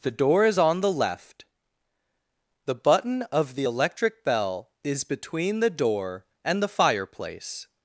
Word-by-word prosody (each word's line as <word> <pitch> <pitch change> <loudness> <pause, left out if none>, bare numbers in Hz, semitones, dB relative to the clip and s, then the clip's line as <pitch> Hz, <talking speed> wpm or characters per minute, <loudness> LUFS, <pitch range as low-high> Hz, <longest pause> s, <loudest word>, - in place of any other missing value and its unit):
The 130 - -1
door 140 - +4
is 215 -4 +3
on 165 +1 +4
the 200 0 +2
left. - - -4 1.2
The - - -2
button 250 0 +2
of 145 - -1
the 140 - -3
electric 195 - -1
bell 95 -4 -1
is 140 -1 -2
between 170 +9 -4
the 230 0 +3
door 95 - -3 0.2
and 180 +5 0
the 205 - +2
fireplace. 105 - -2
160 Hz, 145 wpm, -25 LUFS, 125-205 Hz, 1.2 s, door